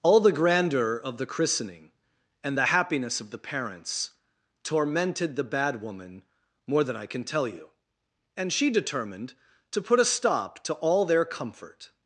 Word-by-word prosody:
All 195 +7 +9
the 215 -1 +7
grandeur 165 -10 +3
of 125 +1 -8
the 130 - -5
christening 110 - -2 0.5
and 140 -1 -3
the 135 - +4
happiness 155 -9 +2
of 110 -2 -14
the - - -11
parents - - -5 0.5
tormented 160 +1 0
the 145 - -1
bad 135 -1 -1
woman 95 -3 -13 0.5
more 150 +1 +3
than 130 -3 -5
I 105 -2 -9
can 125 +3 -6
tell 125 - -1
you, - - -12 0.7
and 185 -1 -3
she 290 0 +4
determined 125 - -3 0.4
to 210 - -1
put 240 +5 +4
a 245 - +7
stop 245 +11 +1
to 160 - -2
all 175 +6 +2
their 165 -1 +4
comfort. 115 -8 -11
150 Hz, 165 wpm, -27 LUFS, 120-180 Hz, 0.7 s, All